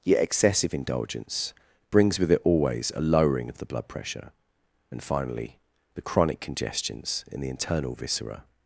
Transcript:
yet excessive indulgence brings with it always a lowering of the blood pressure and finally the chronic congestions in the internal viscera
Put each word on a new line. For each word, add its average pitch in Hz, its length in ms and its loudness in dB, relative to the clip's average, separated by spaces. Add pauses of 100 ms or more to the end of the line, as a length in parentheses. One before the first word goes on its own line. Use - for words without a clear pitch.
yet 65 200 4
excessive - 500 2
indulgence 62 800 -6 (360)
brings 104 300 6
with 85 120 4
it 85 120 6
always 69 520 2
a 76 60 -2
lowering 76 480 4
of - 80 -14
the - 80 -10
blood 58 220 -8
pressure - 440 -12 (580)
and 60 140 -12
finally 62 540 -4 (380)
the 87 60 -10
chronic 80 380 2
congestions - 920 -8
in 67 100 -6
the 67 80 -4
internal 65 460 -2
viscera 57 520 -8 (180)